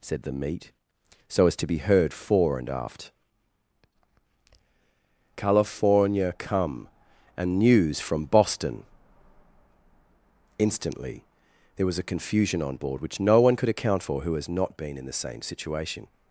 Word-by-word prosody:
said - - -7
the - - -7
meat, 70 +5 -7 0.6
so - - +4
as - - +1
to - - -4
be 85 - -1
heard 95 -5 +3
fore 70 - +1
and 60 0 -9
aft; 65 -2 -8 2.2
"California 100 -2 +3
come, 90 - -3 0.5
and 90 +1 -1
news 105 -8 +5
from 75 -1 -3
Boston!" 105 +1 +2 1.8
Instantly 105 0 -3 0.5
there 95 - 0
was 90 -1 -2
a 90 - -3
confusion 90 +1 -1
on 70 -3 -5
board 65 0 -6
which - - -8
no 105 +3 +6
one 125 +1 +7
could 125 -1 -1
account 100 -4 0
for - - -5
who 85 0 -3
has 75 0 -6
not 95 +2 -3
been 75 -3 -9
in 65 - -12
the 65 - -12
same - - -5
situation. 75 +1 -7
90 Hz, 140 wpm, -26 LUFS, 75-100 Hz, 2.2 s, one